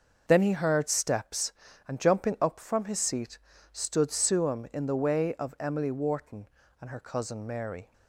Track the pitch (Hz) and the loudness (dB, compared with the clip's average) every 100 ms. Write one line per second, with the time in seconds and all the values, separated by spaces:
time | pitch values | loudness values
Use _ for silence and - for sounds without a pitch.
0 | _ _ - 170 196 180 165 151 151 - | _ _ 6 6 6 2 2 2 2 -2
1 | - 113 - - - _ - - - 135 | 0 -2 -2 -6 -6 _ -20 -20 -12 2
2 | 170 190 220 - 160 - - 220 202 208 | 4 4 0 0 0 -2 -4 -4 -2 -4
3 | - 123 117 - _ - - - - 160 | -2 -2 -6 -12 _ -20 -18 -8 -2 2
4 | 147 - - 185 160 117 117 147 139 135 | 2 2 2 2 2 -2 -6 -4 0 2
5 | 147 151 165 - 135 - 147 151 143 131 | 2 2 0 -2 -6 -4 -4 -2 -2 0
6 | 147 147 _ 107 104 _ _ _ 127 120 | -2 -2 _ -16 -16 _ _ _ -12 -12
7 | - 127 113 110 110 117 110 90 101 _ | -6 -6 -4 -8 -8 -6 -6 -8 -14 _